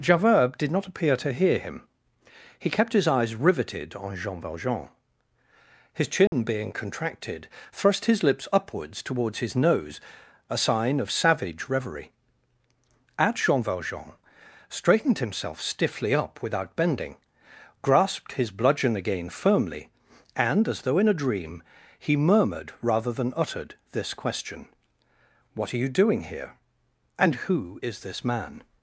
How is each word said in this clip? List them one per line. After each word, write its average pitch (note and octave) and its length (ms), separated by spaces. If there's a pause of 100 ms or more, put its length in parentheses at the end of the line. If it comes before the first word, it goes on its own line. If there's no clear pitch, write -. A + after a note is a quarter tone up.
Javert E3+ 560
did D3 140
not F#3+ 160
appear D#3 300
to C#3 160
hear D3 260
him. - 280 (680)
He - 140
kept A3+ 220
his G3 140
eyes A#2+ 280
riveted A2 600
on G2 200
Jean F#2 260
Valjean. E2 480 (1040)
His D3+ 140
chin E3+ 360
being G#2+ 280
contracted, - 760 (240)
thrust - 340
his A3+ 180
lips - 280
upwards F#2+ 520
towards A#2+ 360
his A2+ 160
nose, B2 460 (480)
a A#2+ 80
sign A#2+ 420
of G2+ 120
savage G2+ 580
reverie. A#2 440 (1040)
At G#3+ 160
Jean C3+ 260
Valjean, F2+ 520 (560)
straightened A3 500
himself F#2+ 420
stiffly - 540
up - 260
without G2+ 340
bending, A2 420 (640)
grasped D3+ 500
his A#2+ 160
bludgeon A#2 460
again F#2 340
firmly, G2+ 600 (460)
and, C3+ 320
as A2 140
though C3+ 160
in G#3+ 120
a F#3 100
dream, F2+ 420 (380)
he D3 160
murmured D3 560 (100)
rather A2+ 300
than B2 240
uttered G2+ 400 (160)
this - 240
question: - 520 (840)
"What A2 220
are A#2+ 80
you C#3 60
doing E3 340
here? D#2 340 (640)
And C#3+ 160 (100)
who G#2+ 360
is A#2 180
this - 240
man?" G2+ 400 (200)